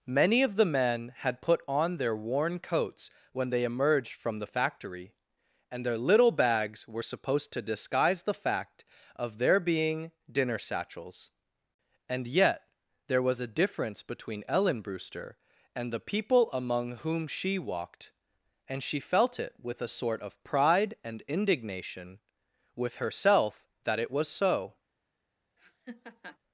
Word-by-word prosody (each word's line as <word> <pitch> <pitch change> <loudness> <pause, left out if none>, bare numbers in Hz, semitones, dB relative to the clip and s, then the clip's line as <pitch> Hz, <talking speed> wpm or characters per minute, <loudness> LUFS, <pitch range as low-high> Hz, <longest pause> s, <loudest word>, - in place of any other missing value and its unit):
Many 150 - +5
of 265 -7 +2
the 220 +1 +6
men 125 -6 0
had 125 -1 -3
put 170 0 +3
on 160 +6 0
their 120 -6 0
worn 140 +11 -2
coats - - -3 0.2
when 130 -1 -2
they 120 -1 +1
emerged 130 +2 +2
from 110 -2 -5
the 105 - -6
factory, 90 +1 -4 0.6
and 125 0 -8
their 120 -2 0
little 215 - +7
bags 110 - +1
were 115 +1 -6
supposed 140 +4 -1
to 125 - -3
disguise 110 - +2
the 205 - -1
fact - - -4 0.3
of 120 -3 -6
their 130 +11 +5
being 160 -1 0 0.2
dinner 125 -3 +1
satchels. - - -6 0.8
And 125 0 -3
yet 180 +11 +4 0.5
there 130 0 +3
was 125 0 +1
a 125 - -4
difference 115 - -1
between 110 -3 -8
Ellen 185 - +2
Brewster 95 -3 -9 0.4
and 120 -1 -5
the 115 - -3
people 220 +3 +3
among 120 -1 -2
whom 160 +2 -3
she 190 +5 -1
walked, 85 - -8 0.6
and 135 0 -5
she 145 +2 0
felt 235 - +2
it - - -6
with 120 0 -8
a - - -3
sort 115 -1 +1
of 100 -2 -12
pride 170 +10 +3
and 115 -1 -9
indignation 110 - -2 0.5
with 120 0 -4
herself 195 - +3 0.2
that 110 - 0
it 120 - -3
was 150 +2 +1
so. 195 -2 +1
130 Hz, 145 wpm, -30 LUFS, 115-170 Hz, 0.8 s, little